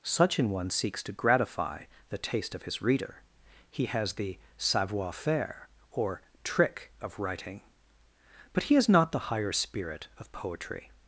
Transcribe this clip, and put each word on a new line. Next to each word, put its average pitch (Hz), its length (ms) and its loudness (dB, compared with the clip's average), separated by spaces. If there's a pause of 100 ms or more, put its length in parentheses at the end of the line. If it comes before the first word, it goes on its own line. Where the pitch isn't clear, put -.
Such - 360 4
an 120 100 2
one 92 200 -2
seeks - 340 -4
to - 80 -8
gratify 98 720 2 (240)
the 104 80 -6
taste - 380 -4
of 90 80 -10
his - 180 -8
reader; - 420 0 (460)
he - 160 -2
has 110 280 -2
the 95 260 -6 (180)
"savoir 98 560 0
faire," - 560 -2 (220)
or 98 300 -2 (220)
trick - 480 2 (100)
of - 180 -10
writing, 95 420 -6 (920)
but 180 100 0
he 294 120 4
has 262 140 6
not 165 220 8
the 139 80 -2 (100)
higher 107 220 0
spirit 82 560 -4 (100)
of - 160 -16
poetry. - 600 -8 (160)